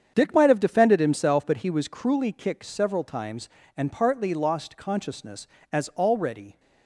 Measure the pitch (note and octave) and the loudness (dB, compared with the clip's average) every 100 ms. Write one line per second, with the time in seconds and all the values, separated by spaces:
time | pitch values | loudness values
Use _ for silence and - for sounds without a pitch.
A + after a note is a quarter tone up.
0 | _ - D4+ D#4+ D4 A3+ G3 - A3+ F#3+ | _ 0 2 6 6 6 4 4 6 6
1 | D3+ C#3+ D3+ C#3+ - C#3+ F#3+ D#3 C#3 - | 4 2 2 0 0 -2 0 -4 -4 -4
2 | B3 C#4 B3 - G3 - - - G3+ F#3+ | -2 0 -2 -4 -6 -6 -10 -4 -2 -2
3 | D3+ B2+ G#2+ A2+ - _ _ - C#3 - | -6 -8 -8 -10 -14 _ _ -4 -4 0
4 | A#3 C4+ G3 D#3+ D3+ D#3+ - - - G3+ | 0 0 -4 -2 -2 -2 -8 -12 -4 -4
5 | - - A2 G2+ - _ _ D3+ C#3+ - | -4 -12 -14 -16 -18 _ _ -4 -4 -2
6 | G3 A#3 D3+ G#2+ G2+ _ _ _ | 0 0 -2 -6 -18 _ _ _